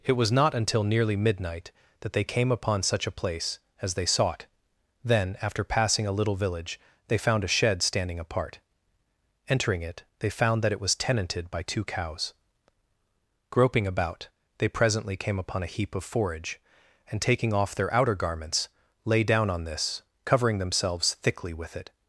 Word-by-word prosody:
It 130 - +3
was 120 -3 +2
not 140 +3 +5
until 110 -1 +2
nearly 110 0 +2
midnight 95 -5 -1 0.3
that - - -8
they 105 - +2
came 120 +5 +1
upon 110 -4 0
such - - +2
a - - -4
place 85 0 -4 0.2
as 95 -3 -1
they 95 -2 -3
sought, - - +2 0.6
then 105 -5 +2
after 105 0 -2
passing 110 0 +2
a 100 - -1
little 105 0 0
village 90 -4 -4 0.3
they - - +2
found 110 -4 +2
a 90 - +2
shed 100 -7 +4
standing 90 -4 +1
apart. 85 - -6 0.9
Entering 120 -10 +1
it 85 +1 -10 0.2
they 105 - -1
found 115 0 +2
that 110 -2 +2
it 100 - -4
was 95 -2 +4
tenanted 90 -8 -2
by - - -5
two - - -3
cows. - - -5 1.2
Groping 125 -4 +4
about 90 -3 -3 0.3
they 110 - +2
presently 110 -3 +1
came 100 0 -3
upon 95 0 -5
a - - -9
heap 100 -4 -5
of 95 - -4
forage, 85 -3 -3 0.5
and 105 - -5
taking 120 -3 +2
off 100 -2 0
their - - -1
outer - - +4
garments 80 -1 -1 0.3
lay 110 0 +3
down 110 -2 +3
on 85 -2 -3
this, 80 -2 -2 0.2
covering 120 -6 +3
themselves 90 -1 +2
thickly 85 -3 -2
with 80 0 -11
it. - - -11
100 Hz, 175 wpm, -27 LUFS, 90-110 Hz, 1.2 s, not